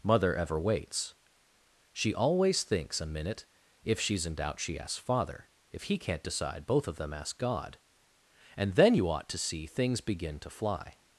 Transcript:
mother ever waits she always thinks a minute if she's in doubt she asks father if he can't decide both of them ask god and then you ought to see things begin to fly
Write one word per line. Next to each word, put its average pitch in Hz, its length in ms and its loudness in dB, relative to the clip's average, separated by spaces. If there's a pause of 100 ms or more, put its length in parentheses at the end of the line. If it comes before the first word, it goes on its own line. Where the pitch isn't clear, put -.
mother 95 320 6
ever 82 240 0
waits 92 540 -2 (800)
she - 200 0
always 180 500 2
thinks - 380 -2
a 82 40 -4
minute 78 400 -4 (380)
if 110 160 0
she's 95 260 0
in 82 100 -4
doubt 73 240 -4
she - 200 -4
asks - 180 -8
father - 520 -2 (220)
if - 120 -10
he - 140 -2
can't - 260 -4
decide 78 420 -4
both 139 220 2
of 80 100 -6
them 76 160 -6
ask - 240 -8
god 123 400 -4 (800)
and 98 180 0
then 220 220 8
you 95 160 4
ought 76 200 -2
to - 80 -6
see 78 280 -4
things 123 340 0
begin 82 400 -4
to - 100 -12
fly - 460 -4 (220)